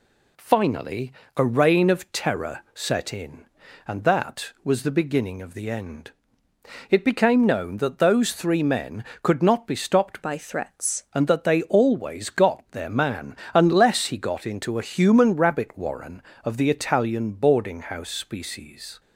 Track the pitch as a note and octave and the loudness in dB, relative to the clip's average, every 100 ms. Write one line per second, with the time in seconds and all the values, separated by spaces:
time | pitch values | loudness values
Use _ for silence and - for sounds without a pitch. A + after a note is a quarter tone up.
0 | _ _ _ _ - A3+ F3 E2 C2 G#2 | _ _ _ _ 2 4 4 -2 -8 -10
1 | B2+ - _ - C3 A#2+ D3+ F3 F3+ F3+ | -10 -14 _ -2 0 4 4 4 2 0
2 | - - D#3+ G2+ D#2+ D2 _ - - G2+ | -4 -6 -4 -4 -6 -10 _ -12 -4 -4
3 | - G2+ D#2 D#2+ _ _ - - - G2+ | -4 -10 -12 -16 _ _ -20 -18 -10 -2
4 | G#2 F#3 - - - _ C3+ C3+ D3 C#3+ | 0 0 -4 -10 -14 _ -2 -2 0 -2
5 | D3+ C#3 G2+ F#2 F#2 F#2 G#2+ A2+ F#2 D#2 | 0 -2 -2 -8 -12 -10 -8 -8 -8 -14
6 | D2+ _ _ _ _ _ - - - G3 | -20 _ _ _ _ _ -20 -20 0 2
7 | C4 B3+ A3+ B3 A3+ A2+ F2 G2+ C3+ - | 2 2 4 4 4 2 -2 -2 -4 2
8 | F3 A#3 A#3+ - E3+ E3+ D3 B2+ C2 F#2 | 4 4 0 -2 -2 0 2 0 -4 -12
9 | - - - D3 F3+ A#3 - C3+ - F#3+ | -14 -2 0 4 4 2 -2 -8 0 0
10 | G3 - D3+ D3 - D#3 - _ - - | 0 -8 -8 -8 -8 -8 -8 _ -8 -8
11 | _ C#3+ C#3+ E3 - D#3+ - G3+ C4+ G3 | _ -2 0 0 2 0 2 2 4 0
12 | D#2 E2+ G#2 - F#3 - _ - E2 A2+ | -6 -10 -8 2 2 2 _ -10 -4 0
13 | D3 F#2+ - - - E3+ E3+ F3 A#3+ - | 0 -2 -10 -16 0 4 4 6 4 2
14 | - G2+ G2 F2 A2+ G#2 - A#2 - - | -6 -6 -6 -6 -6 -6 -4 -6 -6 2
15 | F#3 A3+ A#3+ D#3 E3+ D3 A2 - E2 C2 | 6 6 6 4 2 0 -6 -6 -8 -8
16 | D2 F2+ - - A#2+ A#2 C#3 D3 - C3+ | -12 -16 -20 -8 -6 0 0 0 0 0
17 | A#2 A2+ A2+ G2 C#3 C3+ G2 E2+ - F2 | 0 -2 -4 0 2 2 0 -12 -10 -12
18 | E2 - - G2+ E2+ - - - - - | -10 -12 -10 -12 -10 -14 -16 -18 -18 -18
19 | _ | _